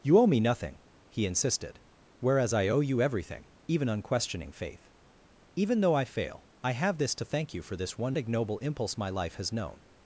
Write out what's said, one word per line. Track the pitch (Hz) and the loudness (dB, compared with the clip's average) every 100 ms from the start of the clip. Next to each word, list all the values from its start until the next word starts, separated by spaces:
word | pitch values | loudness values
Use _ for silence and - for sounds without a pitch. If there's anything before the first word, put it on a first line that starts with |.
"You | 135 190 | 8 8
owe | |
me | 240 127 | 8 6
nothing," | 117 120 73 - - - - | 4 0 -4 -10 -20 -20 -8
he | - 101 | -2 0
insisted; | 90 131 - - - - - - - | 0 -2 -2 -6 -14 -20 -20 -20 -4
"whereas | 123 135 117 | 2 2 2
I | 110 98 | 2 2
owe | 131 | 2
you | 143 127 | 2 2
everything, | 135 113 85 60 - - - | 2 0 -6 -14 -16 -16 -2
even | 165 131 | 0 0
unquestioning | 104 - 123 - 92 76 | -2 0 -2 -2 -6 -10
faith. | - 78 - - - - - - - - | -10 -10 -10 -20 -20 -20 -20 -20 -20 -8
Even | - 202 233 | -2 0 2
though | 190 | 4
I | 147 | 2
fail, | 127 - 87 - - - | 0 -4 -6 -8 -20 -6
I | 127 | -4
have | 123 185 160 | 0 -2 0
this | 143 | -2
to | - | -2
thank | - 147 156 | -4 -4 -4
you | 87 | -8
for | - | -8
this | 92 92 - | -6 -6 -4
one | 123 135 | -2 -2
ignoble | 113 117 110 104 | -2 -2 0 -2
impulse | 143 147 107 - | -4 -2 -4 -2
my | 98 | -4
life | 95 87 | -2 -4
has | - 95 | -4 -6
known." | 113 87 - - - | -4 -6 -10 -20 -20